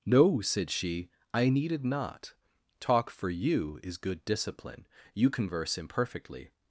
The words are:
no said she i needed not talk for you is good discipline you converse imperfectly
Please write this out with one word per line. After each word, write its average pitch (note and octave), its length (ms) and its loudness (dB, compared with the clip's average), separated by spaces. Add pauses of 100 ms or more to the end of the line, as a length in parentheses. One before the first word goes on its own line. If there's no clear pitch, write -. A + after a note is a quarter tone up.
no C3 360 8
said F#2+ 280 -2
she F2 400 -4 (240)
i B2 160 2
needed C#3+ 340 0
not C3 500 -4 (460)
talk A#2+ 300 2
for - 200 -4
you F2 540 -2
is F2+ 140 -8
good F#2+ 260 -6
discipline - 640 -6 (260)
you A#2+ 160 4
converse E2+ 480 -2
imperfectly D#2+ 760 -6 (200)